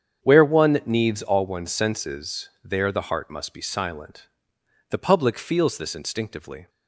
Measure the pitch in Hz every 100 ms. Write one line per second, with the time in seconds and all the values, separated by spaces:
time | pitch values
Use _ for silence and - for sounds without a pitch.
0 | _ _ 135 147 147 156 156 147 - 117
1 | 113 101 - 98 95 90 85 - 107 107
2 | 78 71 76 - - _ 92 95 98 98
3 | - 82 - 76 - - - - 92 78
4 | - - _ _ _ _ _ _ _ 104
5 | - 185 127 - - 170 156 - 78 80
6 | - - 110 - - 67 90 _